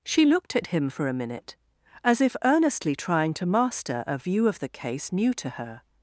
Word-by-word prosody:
She 320 -2 +4
looked 325 0 +3
at 245 - 0
him 155 -6 -1
for 140 +2 -4
a 130 - -2
minute, 120 -2 -7 0.5
as 240 +1 +4
if 260 -2 +3
earnestly 270 - +3
trying 160 0 0
to 180 - -5
master 180 - 0
a 140 - -2
view 195 - +1
of 215 - 0
the 140 - -6
case 125 +4 -7
new 220 +7 +2
to 130 - -6
her. 115 -1 -11
175 Hz, 210 wpm, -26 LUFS, -, 0.5 s, She